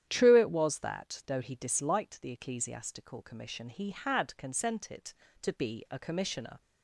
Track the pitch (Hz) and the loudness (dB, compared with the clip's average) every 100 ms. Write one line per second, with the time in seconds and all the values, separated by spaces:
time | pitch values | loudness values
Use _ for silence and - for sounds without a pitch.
0 | _ - 247 240 214 165 156 - - - | _ 8 10 10 8 2 2 0 -6 -8
1 | - - - 135 123 127 127 - 143 196 | -10 -14 -4 -4 -4 -8 -4 -2 2 0
2 | - - 135 120 - 123 120 120 - - | -2 -12 -12 -10 -8 -6 -6 -8 -10 -14
3 | - 117 - 113 117 - 120 117 202 190 | -14 -14 -12 -12 -10 -10 -10 -8 -8 -6
4 | 269 262 - - 135 - 233 220 - - | -2 -2 -2 -8 -8 -4 -2 -4 -10 -14
5 | - - - _ - - 117 113 - 131 | -16 -20 -20 _ -6 -2 -4 -4 -10 -10
6 | - 170 190 - 113 120 _ _ | -6 -4 -4 -6 -10 -16 _ _